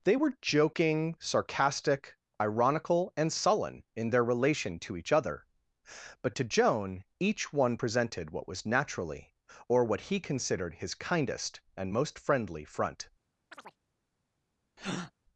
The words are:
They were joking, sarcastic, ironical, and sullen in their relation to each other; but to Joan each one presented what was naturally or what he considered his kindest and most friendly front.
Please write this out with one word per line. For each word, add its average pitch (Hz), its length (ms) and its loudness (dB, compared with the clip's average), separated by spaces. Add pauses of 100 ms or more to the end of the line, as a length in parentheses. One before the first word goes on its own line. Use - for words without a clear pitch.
They - 120 6
were 269 280 2
joking, 156 760 2
sarcastic, - 960 0 (240)
ironical, 139 760 2
and 156 160 0
sullen 131 500 0 (140)
in 113 140 -2
their 120 120 4
relation 120 560 0
to - 180 -8
each 85 140 -6
other; 110 340 2 (800)
but 120 140 -2
to 131 80 -2
Joan 107 580 2 (160)
each - 340 -2
one 123 240 4
presented 113 560 -2
what 82 160 -8
was - 200 -10
naturally 107 680 -2 (380)
or 123 160 4
what 107 260 -2
he 202 80 0
considered 95 540 -4
his 95 200 -8
kindest - 680 -4 (160)
and 95 160 -4
most 131 260 -2
friendly 90 460 -2
front. - 460 -6 (2250)